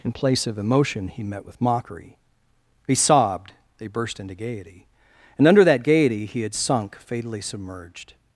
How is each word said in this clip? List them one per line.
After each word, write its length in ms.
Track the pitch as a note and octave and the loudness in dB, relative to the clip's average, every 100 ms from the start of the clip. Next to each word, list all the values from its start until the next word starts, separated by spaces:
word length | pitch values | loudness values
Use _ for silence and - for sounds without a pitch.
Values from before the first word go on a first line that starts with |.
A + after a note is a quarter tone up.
In 80 | B2 | -8
place 340 | - C3+ B2+ A#2+ | -4 -2 0 -2
of 100 | G#2 | -6
emotion, 500 | G#2 C3 C#3+ G#2+ F#2 | 0 2 2 -4 -10
he 160 | - | -10
met 220 | G2+ G2+ | -10 -10
with 160 | - - | -14 -2
mockery. 560 | B2 A#2+ - E2+ - _ _ _ _ _ _ _ - | -2 -2 -6 -18 -20 _ _ _ _ _ _ _ -2
He 80 | |
sobbed; 580 | C3 - D3 G#2+ F2+ - _ _ _ | 0 4 4 4 -4 -14 _ _ _
they 100 | A2 | -10
burst 320 | A#2 A#2 - | -8 -8 -10
into 140 | F#2+ | -14
gaiety, 540 | F#2 A2+ A2+ F2+ - _ _ _ _ _ - | -12 -10 -12 -16 -20 _ _ _ _ _ 4
and 100 | D3+ | 6
under 160 | G#3 | 8
that 200 | F3 C3 | 6 4
gaiety 420 | A#2+ D#3+ C#3+ G#2+ | 2 4 2 0
he 160 | G#2 B2 | -6 -6
had 140 | G#2+ | -6
sunk 400 | - - B2+ G2+ | -6 -2 -2 -2
fatally 460 | - - A#2+ A#2 G#2+ | -14 -10 -10 -8 -10
submerged. 760 | - G#2 F#2+ F#2 E2+ - - _ _ | -10 -12 -12 -14 -16 -20 -20 _ _